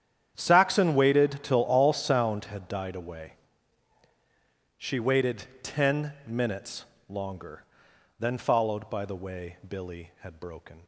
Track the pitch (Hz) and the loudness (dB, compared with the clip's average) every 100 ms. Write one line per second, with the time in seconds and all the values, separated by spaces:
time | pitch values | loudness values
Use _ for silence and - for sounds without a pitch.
0 | _ _ _ - - 202 - - 180 135 | _ _ _ -10 6 6 6 4 4 6
1 | 135 143 143 143 - 123 - 127 143 147 | 6 6 4 0 0 0 4 4 4 2
2 | - 131 113 107 - 101 92 98 95 90 | 0 2 2 -2 -6 -12 -6 -6 -6 -8
3 | 85 82 80 _ _ _ _ _ _ _ | -10 -12 -14 _ _ _ _ _ _ _
4 | _ _ _ _ _ _ _ _ - 131 | _ _ _ _ _ _ _ _ -6 -2
5 | 117 135 127 107 - - - 147 139 147 | 2 2 2 -2 -12 -16 -10 0 2 2
6 | 151 - 113 117 120 98 - - - _ | -4 -10 -8 -2 -2 -4 -10 -16 -16 _
7 | _ 98 98 92 85 78 _ _ _ _ | _ -8 -8 -10 -14 -16 _ _ _ _
8 | _ _ 117 123 - 117 110 104 104 104 | _ _ -4 -2 2 2 2 -4 -6 -6
9 | 101 92 92 92 87 - 92 95 90 85 | -6 -8 -8 -8 -10 -14 -10 -10 -8 -12
10 | 82 _ 92 80 87 80 - 82 | -16 _ -18 -14 -14 -14 -18 -20